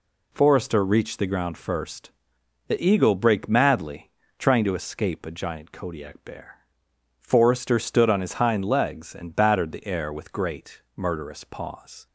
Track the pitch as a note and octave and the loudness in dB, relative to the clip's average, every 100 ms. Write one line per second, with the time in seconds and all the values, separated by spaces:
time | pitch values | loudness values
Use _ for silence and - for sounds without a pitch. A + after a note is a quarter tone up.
0 | _ _ _ - D3 C3+ - A2 F#2+ A2 | _ _ _ 2 4 4 2 0 4 2
1 | G#2+ - F#2+ F#2 F2 E2 - E2+ D2+ - | 0 -4 -2 -2 -4 -6 -6 -4 -6 -14
2 | - _ _ _ _ _ _ B2 F3 G#3 | -20 _ _ _ _ _ _ -2 2 4
3 | B2 F#2+ A2+ G#2 - A2+ C#3 A#2 D#2 C#2+ | 4 4 2 2 2 2 4 2 -4 -12
4 | _ _ _ _ - B2 G#2 F#2 - - | _ _ _ _ 2 2 2 -2 -6 -4
5 | G2+ D#2+ E2 D#2+ F2 D#2+ D#2 - F#2 D#2+ | -4 -4 -10 -8 -8 -8 -14 -12 -10 -10
6 | D2 - - - - - _ _ _ _ | -14 -16 -16 -16 -18 -20 _ _ _ _
7 | _ _ _ B2 A#2 B2+ - A#2 - B2+ | _ _ _ 4 6 2 0 -2 2 2
8 | A2+ G2 F#2 - A#2+ G#2+ F#2+ C3+ F2 D2+ | 2 2 -2 0 0 0 0 -2 -2 -6
9 | E2 - E2+ E2+ G#2+ G2+ E2 E2 G#2 F2 | -16 -14 -8 2 2 2 -2 -6 -6 -6
10 | D2+ D2+ - - F#2 D2+ - - _ - | -4 -8 -10 -6 -6 -6 -16 -20 _ -6
11 | F#2 D#2+ D2 D2 - - D#2+ - - - | -4 -4 -8 -14 -16 -10 -10 -10 -18 -20
12 | _ | _